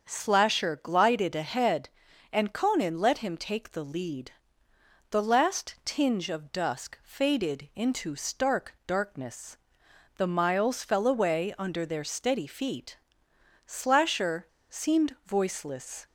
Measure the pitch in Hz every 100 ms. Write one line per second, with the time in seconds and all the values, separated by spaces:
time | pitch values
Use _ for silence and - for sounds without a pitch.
0 | - - - 196 214 - 180 147 - 180
1 | 214 233 175 156 151 247 240 156 135 _
2 | _ - _ 208 208 - 392 403 180 165
3 | 214 294 226 165 - 214 - - 143 160
4 | 180 135 127 _ _ _ _ _ _ _
5 | _ 214 214 240 339 - - - - -
6 | 277 214 165 160 151 185 160 123 - -
7 | - - 277 285 170 135 143 - 247 247
8 | 170 143 - - 262 226 - _ - 185
9 | 202 - 127 - - - _ _ _ -
10 | _ - 185 175 175 185 226 247 - 196
11 | 233 254 180 160 190 - 190 170 160 156
12 | 147 - 247 262 143 - 269 135 - -
13 | _ _ _ _ _ _ - - 254 269
14 | 320 - 180 165 - _ _ - - 320
15 | 302 - - 202 190 - 147 131 - -
16 | -